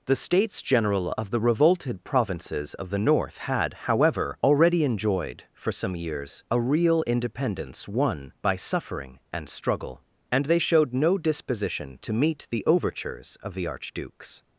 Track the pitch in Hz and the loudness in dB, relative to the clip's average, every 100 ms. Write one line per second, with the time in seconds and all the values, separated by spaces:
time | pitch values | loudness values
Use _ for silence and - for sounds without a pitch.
0 | - 135 - 180 220 - - 120 107 101 | 0 0 2 2 2 -4 2 2 4 0
1 | 87 - 101 113 117 113 156 180 139 101 | 0 -4 -2 0 2 6 4 4 -2 -8
2 | - 135 110 87 - 76 73 - 90 98 | 0 0 2 -2 -2 -4 -4 -6 -4 0
3 | 117 147 69 - - 127 78 - - 113 | 2 2 0 -6 -4 0 -2 -2 0 2
4 | 156 107 73 - 131 147 170 170 147 107 | 2 2 -4 0 2 6 4 4 0 0
5 | 107 95 71 62 - _ - - 104 87 | 0 0 -2 -8 -18 _ -4 -2 -2 -2
6 | 85 73 71 - _ 120 120 156 170 165 | -4 -4 -6 -12 _ -2 2 2 4 2
7 | - 120 113 - 131 82 67 - - 107 | 2 0 -2 -2 -4 -4 -6 -8 -4 0
8 | 139 78 67 _ 101 95 - 180 - 82 | 0 -2 -8 _ -2 0 0 -2 -2 -8
9 | 67 65 _ 85 76 - - 98 73 65 | -8 -16 _ -8 -6 -4 -2 -2 -4 -10
10 | _ _ _ 131 143 170 - 160 143 127 | _ _ _ -2 2 2 4 2 4 2
11 | 156 190 156 151 - 110 98 - 69 64 | 2 2 0 -2 -2 -2 -2 -4 -8 -10
12 | - 110 156 147 - 117 - - 107 - | -2 2 2 0 -4 -2 2 2 2 -4
13 | 73 62 - - - 87 85 65 - - | -8 -6 -6 -6 -6 -4 -4 -4 -8 -8
14 | 67 _ - - _ | -10 _ -6 -6 _